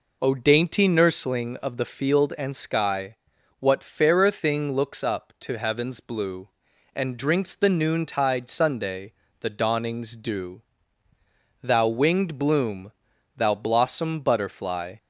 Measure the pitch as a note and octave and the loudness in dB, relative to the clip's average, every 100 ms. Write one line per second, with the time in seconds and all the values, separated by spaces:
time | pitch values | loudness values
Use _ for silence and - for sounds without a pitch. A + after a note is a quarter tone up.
0 | _ _ C3+ C3+ D3 D3 E3+ - G3 E3 | _ _ 0 2 4 6 4 2 4 6
1 | E3+ - C3 B2 A#2+ B2+ C3+ A#2+ A#2+ - | 4 2 -2 -4 -4 -6 -8 -4 -6 -2
2 | C3+ C#3+ C#3+ - C3+ C3+ - A#2 G#2 G2 | 2 2 2 -2 -4 -4 -2 0 0 -2
3 | F#2+ - _ _ _ _ C3+ C3+ - - | -8 -16 _ _ _ _ 2 2 -2 0
4 | D#3 F3 G3 G3+ D#3 D3 D3 C3+ C#3 - | 2 4 2 2 -2 -2 -2 -2 -2 -2
5 | B2 G#2 _ _ - A#2 A2+ A2 B2 B2 | -2 -4 _ _ -10 -4 -4 -4 -6 -8
6 | - A2+ G2 F#2 F#2 _ _ _ _ C#3+ | -8 -4 -4 -6 -14 _ _ _ _ -6
7 | C3 A#2+ C3+ F3 F#3+ - G3+ F3+ D#3 E3 | -4 -2 0 0 -2 0 2 2 2 0
8 | D#3+ - C3+ B2+ B2 - D#3 B2+ G2+ F#2 | -2 0 0 0 -4 0 0 0 -4 -6
9 | G2 _ _ _ A2+ G2+ A2 A2+ A#2 A#2 | -10 _ _ _ -8 -2 0 0 -2 -6
10 | A2+ A2+ A2+ G2+ F2+ G2+ _ _ _ _ | -8 -6 -4 -4 -6 -12 _ _ _ _
11 | _ _ _ _ _ _ B2 A#2 A2+ A2+ | _ _ _ _ _ _ 0 2 2 2
12 | D3+ F#3 F#3 C3+ C#3+ D3+ A#2+ F#2+ G2 _ | 2 2 -2 -2 0 0 0 -6 -14 _
13 | _ _ _ - A2 G#2 A2+ A2+ B2+ - | _ _ _ -2 0 0 2 2 2 0
14 | D#3+ D#3+ C#3 A#2 G2 - F#2+ F2+ F2 F#2 | -4 -2 0 2 0 -6 -6 -6 -8 -12